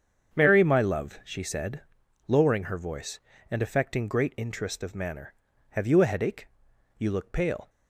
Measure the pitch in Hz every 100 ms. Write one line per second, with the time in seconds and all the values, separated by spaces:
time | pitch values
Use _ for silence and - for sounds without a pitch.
0 | _ _ _ - 151 196 170 131 104 80
1 | 71 - - - 87 80 87 127 _ _
2 | _ _ - 131 156 107 90 92 85 73
3 | - - _ - _ 113 113 139 131 127
4 | 113 120 139 - 117 - 98 - 90 95
5 | 90 73 69 _ _ _ _ - 104 165
6 | 151 95 117 - - _ _ _ _ _
7 | 107 98 - 160 175 - - _